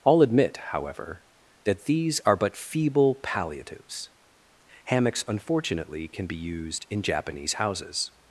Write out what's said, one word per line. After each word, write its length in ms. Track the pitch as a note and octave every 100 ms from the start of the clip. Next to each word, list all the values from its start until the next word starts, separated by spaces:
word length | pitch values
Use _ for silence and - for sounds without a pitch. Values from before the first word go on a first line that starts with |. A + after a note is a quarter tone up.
All 180 | C3+ E3
admit, 360 | C3 A#2+ F#2 -
however, 680 | - D2 C#2+ - D#2+ - _ _ _ _
that 220 | G#2 F#2+
these 340 | - D#3 E3 D3
are 140 | -
but 200 | G2 G2+
feeble 600 | - - D#3+ D3+ C#3 C#3
palliatives. 920 | B2+ - A2 E2+ D2 - - - - - _ _ _ _ _ _ -
Hammocks 380 | - B2+ A#2+ - -
unfortunately 800 | G#2+ - E3 - E2 D#2 D#2 D#2+
can 180 | -
be 100 | F#2
used 520 | E2+ E2+ E2+ D#2+ - -
in 140 | G#2
Japanese 500 | F#2+ D2+ - C#2+ D2+
houses. 580 | - G#2+ F#2 - - - _ _